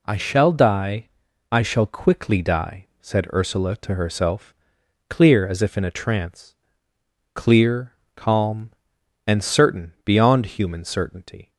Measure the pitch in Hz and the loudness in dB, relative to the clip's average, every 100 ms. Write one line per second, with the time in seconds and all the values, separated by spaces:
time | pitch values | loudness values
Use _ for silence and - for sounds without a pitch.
0 | - 104 - 139 160 156 120 98 98 107 | -6 -6 -2 2 2 4 2 2 -4 -8
1 | - _ _ _ _ 117 110 - 107 - | -12 _ _ _ _ -2 0 0 -2 0
2 | - 175 - 101 87 82 82 95 - _ | -2 -2 -2 -2 0 -2 -4 -12 -20 _
3 | - 101 85 92 92 95 92 104 - 92 | -4 -4 -2 -4 -2 -4 -4 -6 -6 -4
4 | 85 - 85 98 - _ _ _ _ _ | -4 -2 -2 -2 -12 _ _ _ _ _
5 | _ - 165 117 95 92 104 - 92 - | _ 4 6 6 2 -2 -2 -2 -6 -6
6 | - 107 82 - - _ _ _ _ _ | -4 -4 -4 -14 -20 _ _ _ _ _
7 | _ _ _ - - 113 117 120 127 _ | _ _ _ -6 4 4 4 -2 -8 _
8 | _ - - 110 107 110 110 _ _ _ | _ -6 -2 0 0 -6 -12 _ _ _
9 | _ _ - 107 - - 147 92 85 _ | _ _ -2 -2 0 2 2 0 -14 _
10 | - 104 117 131 101 - 95 85 87 - | 0 4 4 2 0 -4 -6 -6 -8 -6
11 | 87 92 - 95 - | -6 -10 -20 -20 -20